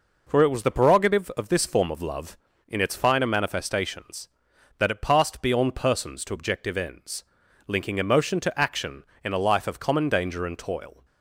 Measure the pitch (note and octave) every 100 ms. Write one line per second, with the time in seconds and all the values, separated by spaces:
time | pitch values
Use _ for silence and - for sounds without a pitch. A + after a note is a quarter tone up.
0 | _ _ _ C#3+ D3+ B2 B2 - C3 G3
1 | G3 G3+ F#3+ - G#2 F3 - A2 F2 D#2
2 | E2 C#2 E2 - _ _ _ G#2+ F#2+ -
3 | B2+ C3 B2 G#2+ G2+ F#2+ - G#2 F#2 -
4 | - - - _ _ _ _ _ G#2 G#2+
5 | - D3 D3+ - B2+ B2 C3 - C3 A#2
6 | - C2+ - F#2 - F#2+ - F#2 E2 B1+
7 | - - _ _ _ _ - G2 - G2
8 | F#2+ C3+ - F#3 - - C#3+ - E2 C#2
9 | _ _ G#2+ F#2+ G2+ G2+ - F2+ - D3+
10 | D3+ F#2+ F2+ F2 F2 E2 - E2+ C#2 -
11 | _ _